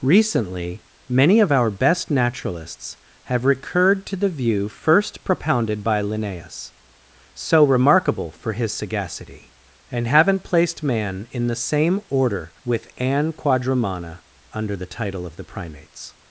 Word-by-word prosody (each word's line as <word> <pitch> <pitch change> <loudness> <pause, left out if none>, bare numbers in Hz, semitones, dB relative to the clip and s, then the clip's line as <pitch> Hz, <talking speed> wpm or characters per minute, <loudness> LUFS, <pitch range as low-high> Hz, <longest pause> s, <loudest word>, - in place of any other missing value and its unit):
Recently 110 - +1 0.2
many 135 - +5
of 205 -8 +4
our 125 -5 +4
best 170 - +1
naturalists 120 - -3 0.3
have 125 0 -2
recurred 180 +8 +2
to 195 - -4
the 200 +1 0
view 115 - -1
first 160 - +1
propounded 120 - -1
by 110 -1 +1
Linnaeus, 100 -4 -6 0.6
so 160 -2 +4
remarkable 140 - +3
for 80 +8 -6
his 110 0 -2
sagacity, - - -7 0.4
and 120 -1 -2
haven't 165 +9 +5
placed 170 -1 +1
man 110 -7 -3
in 120 -2 -3
the 120 -1 -1
same 155 - +1
Order 105 -12 -1
with 115 -2 -2
an 140 +5 0
Quadrumana, 125 - -1 0.3
under 110 -2 -4
the 90 -1 -9
title 95 -2 -6
of 80 - -15
the - - -11
Primates. 80 -5 -12
125 Hz, 135 wpm, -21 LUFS, 100-155 Hz, 0.6 s, many